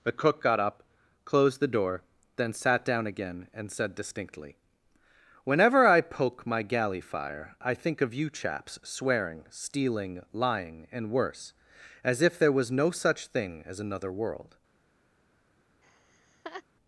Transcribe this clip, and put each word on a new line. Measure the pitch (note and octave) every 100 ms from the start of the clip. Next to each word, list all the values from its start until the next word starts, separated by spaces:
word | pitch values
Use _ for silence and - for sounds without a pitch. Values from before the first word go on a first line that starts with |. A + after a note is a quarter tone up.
The | A#2+
cook | - D#3+ -
got | B2+ A2
up, | G#2 - _ _ _ _
closed | - C#3+ C#3 B2+
the | C#3+
door, | A2+ F#2 F#2 _ _ _
then | - A#2
sat | G#2+ C3 B2
down | - A#2
again | A2 F#2+ F#2 F2 F#2
and | A2+ G#2
said | - G#2+
distinctly: | F2+ G2+ - F2+ - D2 - _ _ _ _ _ _ _ -
"Whenever | - D3 A3 C4+
I | A#3+ E3+
poke | D#3+ - B2+ -
my | A#2 A2+
galley | G2+ A#2+ G#2+ F#2
fire | - D#2 C#2+ D2 D2+ -
I | B2
think | A#2+ E3+ D3+
of | B2+
you | B2 D3+
chaps | - F#2 D2 - -
swearing, | - - C3 A#2+ F2+ D#2+ -
stealing, | - - C#3 C3 G#2+ F#2+ F2+ -
lying, | G#2+ B2 A2 E2+ D#2+ D#2+
and | B2 G#2+
worse | B2+ F#2 - - _ _ - - -
as | B2+ B2
if | E3 -
there | D#3
was | C3+ A#2+
no | C3 D#3+
such | - E3+ - -
thing | C3 G2 D#2+ D#2
as | F#2+
another | G#2 F#2+ F#2+
world... | F#2+ A2 D2 - _ _ _ _ _ _ _ _ _ _ _ _ _ _ _ _ _ _ _ - E4+ _ _